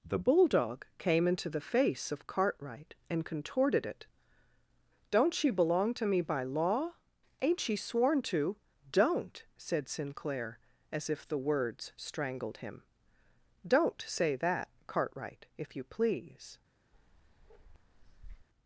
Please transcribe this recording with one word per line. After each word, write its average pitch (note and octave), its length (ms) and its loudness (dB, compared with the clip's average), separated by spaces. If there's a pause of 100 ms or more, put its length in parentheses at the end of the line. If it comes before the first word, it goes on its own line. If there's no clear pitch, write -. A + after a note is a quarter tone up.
The G3 160 -2
bulldog F3+ 640 4 (120)
came E3+ 300 2
into F3+ 220 0
the D3+ 120 -4
face A#3 500 0
of - 160 -8
Cartwright C#3+ 680 -4 (140)
and E3 160 -2
contorted F3+ 600 0
it. - 220 -10 (1040)
"Don't C#4+ 220 4
she - 180 2
belong F3+ 440 2
to A3+ 120 -2
me F#3+ 140 2
by D3+ 220 -2
law? F3+ 520 0 (460)
Ain't F4 180 2
she G#3+ 160 0
sworn B3+ 480 2
to" E3 340 0 (340)
"Don't" A3 540 2 (120)
said D3+ 300 -4
Sinclair, C#3 720 -6 (320)
as D3+ 180 -6
if D3+ 180 -4
the D3+ 120 -2
words C3 560 -2
strangled C3 640 -6
him. - 260 -12 (840)
"Don't C#4 360 2
say D#3 360 0
that, E3+ 320 0 (180)
Cartwright, - 580 -4 (120)
if - 180 -8
you C3 80 -6
please!" - 760 -4 (2000)